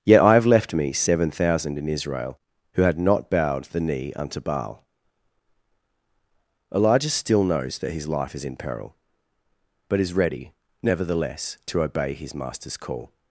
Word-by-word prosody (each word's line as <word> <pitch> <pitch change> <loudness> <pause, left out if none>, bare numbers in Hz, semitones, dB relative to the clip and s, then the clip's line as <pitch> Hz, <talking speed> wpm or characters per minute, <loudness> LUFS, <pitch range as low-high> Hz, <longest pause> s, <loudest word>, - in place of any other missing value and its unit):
Yet 110 +1 +10
I 105 +2 +9
have 115 0 +7
left 115 -5 +5
me 75 -4 -1
seven 85 +3 +3
thousand 80 -4 0
in 75 +1 -6
Israel, 70 -4 -5 0.3
who - - +2
had 90 -3 +3
not 100 +3 +2
bowed 75 -6 0
the 85 - -5
knee 75 -4 -3
unto - - -6
Baal." - - -6 1.9
Elijah 115 +9 +4
still 110 -8 +3
knows 80 -9 -2
that - - -5
his 75 -2 -7
life 70 -4 -3
is 70 -1 -8
in 65 -2 -7
peril, - - -9 0.9
but 100 - +1
is 90 -2 -1
ready, 95 - -1 0.3
nevertheless, 85 -3 -2
to - - -1
obey 70 0 -2
his - - -12
master's 65 -1 -8
call. - - -9
80 Hz, 160 wpm, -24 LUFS, 70-95 Hz, 1.9 s, Yet